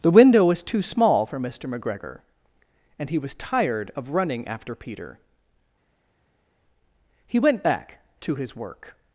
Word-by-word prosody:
The 165 - +4
window 230 0 +10
was 175 0 +2
too 220 +3 -2
small 210 - +2
for 135 - -9
Mister 125 +1 -8
McGregor, 120 -3 -8 0.8
and 150 0 -8
he 165 - 0
was 140 -1 -10
tired 120 - -2
of 140 0 -9
running 160 -9 -2
after 110 +2 -9
Peter. - - -14 2.1
He 240 - 0
went 285 -5 +2
back - - -2 0.2
to 155 - -4
his 130 -5 -8
work. - - -14
155 Hz, 145 wpm, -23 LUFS, -, 2.1 s, window